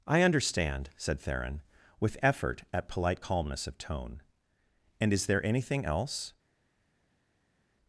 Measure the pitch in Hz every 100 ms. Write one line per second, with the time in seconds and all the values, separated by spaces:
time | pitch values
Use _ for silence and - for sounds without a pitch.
0 | - 160 180 156 - - 78 69 67 -
1 | - 71 - 65 62 71 - - - -
2 | 107 - 135 139 65 60 - 90 - -
3 | 87 92 - 90 76 71 - - - 73
4 | 60 - _ _ _ _ _ _ _ _
5 | 107 98 - 98 107 123 123 139 80 76
6 | 131 - - _ _ _ _ _ _ _
7 | _ _ _ _ _ _ _ _